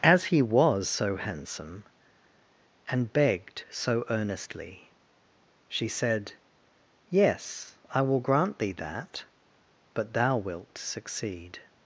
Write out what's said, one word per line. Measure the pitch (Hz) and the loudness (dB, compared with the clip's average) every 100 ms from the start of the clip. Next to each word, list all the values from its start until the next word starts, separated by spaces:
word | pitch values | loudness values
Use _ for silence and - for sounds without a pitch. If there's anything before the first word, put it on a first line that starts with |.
As | 156 180 | 6 6
he | - 160 | 4 2
was | 117 113 156 98 92 | 4 6 6 2 -2
so | - 104 | -2 -2
handsome, | 95 101 78 - - 78 92 - _ _ _ _ _ _ _ _ _ - | -2 -6 -8 -10 -12 -12 -14 -16 _ _ _ _ _ _ _ _ _ -2
and | 127 117 | -2 0
begged | 143 139 92 - - - | 4 4 2 -4 -18 -14
so | - - 120 - | -6 -2 0 0
earnestly, | 113 104 95 - - 85 98 - _ _ _ _ _ _ _ _ | -2 -2 -4 -8 -12 -12 -14 -20 _ _ _ _ _ _ _ _
she | - 113 | -4 -4
said, | - 120 110 101 - _ _ _ _ _ _ _ | 0 0 0 -2 -16 _ _ _ _ _ _ _
"Yes, | 180 190 - - - - _ - | 4 4 4 -8 -14 -16 _ -4
I | 135 | 0
will | 135 135 | 2 2
grant | 123 135 190 - | 4 2 2 -2
thee | 104 | -4
that, | 90 78 87 170 - - _ _ _ _ _ _ | -4 -8 -8 -10 -16 -16 _ _ _ _ _ _
but | - 110 | -6 -4
thou | 113 127 127 | 0 2 2
wilt | 95 87 - - | -2 -8 -12 -14
succeed." | - - - - 110 87 87 - - _ | -10 -10 -10 -6 -6 -6 -12 -16 -20 _